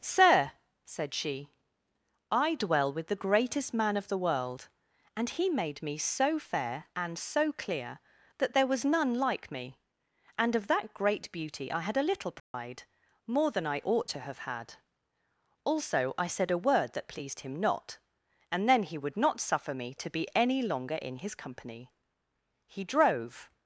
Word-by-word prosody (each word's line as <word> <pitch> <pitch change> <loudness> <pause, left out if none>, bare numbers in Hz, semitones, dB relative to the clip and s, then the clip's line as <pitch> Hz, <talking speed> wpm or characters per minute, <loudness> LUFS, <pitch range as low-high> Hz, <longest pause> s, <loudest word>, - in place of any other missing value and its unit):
"Sir," 375 -2 +7 0.3
said 150 -4 -6
she, 145 -1 -3 0.8
"I 320 +2 +3
dwell 155 - +2
with 165 +3 -6
the 195 +1 -3
greatest 250 +7 +3
man 220 -3 +1
of 205 -1 -2
the 195 - -1
world, 130 -8 -2 0.5
and 230 +2 -1
he 355 +3 0
made 165 - -2
me 145 -1 -4
so 280 - +2
fair 130 - -4
and 170 -2 -3
so 300 0 +1
clear 295 - -6 0.4
that - - 0
there 270 -1 +5
was 265 0 0
none 290 -4 +3
like 255 -8 -1
me, 130 -1 -9 0.6
and 230 +1 +3
of 215 -3 -1
that 215 0 +1
great 205 +1 0
beauty 155 -5 -7
I 165 - -1
had 215 +8 -3
a 280 +6 +3
little 380 - -1
pride, 125 -4 -11 0.4
more 295 +6 +2
than 190 - -2
I 145 -1 -1
ought 225 +4 +1
to - - -4
have - - -10
had. - - -7 0.9
Also 290 - +1
I 180 - +1
said 180 +1 -1
a 175 -1 +2
word 275 +6 +3
that - - -7
pleased 140 -3 -8
him 135 +2 -8
not, 215 - -1 0.5
and 190 +7 0
then 255 -4 +8
he 160 -4 -7
would 145 +3 -6
not 305 +7 +3
suffer 145 - 0
me 125 0 -7
to 170 - -7
be 160 +1 -3
any 255 +3 +4
longer 155 - -2
in 130 -4 -7
his 205 +9 -7
company. 125 -1 -13 0.8
He 195 - -8
drove 255 - +2
190 Hz, 175 wpm, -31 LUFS, -, 0.9 s, then